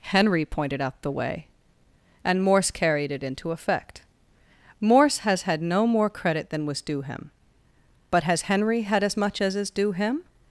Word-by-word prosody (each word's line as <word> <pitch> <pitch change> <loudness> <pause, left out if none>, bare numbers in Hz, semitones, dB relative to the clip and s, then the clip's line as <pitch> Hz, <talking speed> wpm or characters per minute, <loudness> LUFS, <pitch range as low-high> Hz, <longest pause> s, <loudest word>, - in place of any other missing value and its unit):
Henry 195 -5 +3
pointed 140 -2 -4
out 130 -1 -5
the 145 - -3
way, - - -5 0.8
and 185 +1 +1
Morse 195 -1 +4
carried 150 -3 0
it 140 -1 -6
into 135 +5 -6
effect. 165 - -4 0.8
Morse 265 +7 +6
has 190 -4 0
had 165 -4 -1
no 180 +6 +1
more 220 -2 +3
credit 165 -6 -3
than 155 -1 -4
was 145 -2 -4
due 145 -3 -5
him, 140 +1 -12 0.8
but 175 -1 +3
has 175 -2 +1
Henry 215 +4 +1
had 210 -1 +1
as 205 0 0
much 205 -1 -2
as 195 0 +1
is 205 -1 -2
due 200 +1 -1
him? 215 - -2
190 Hz, 175 wpm, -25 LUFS, 155-205 Hz, 0.8 s, Morse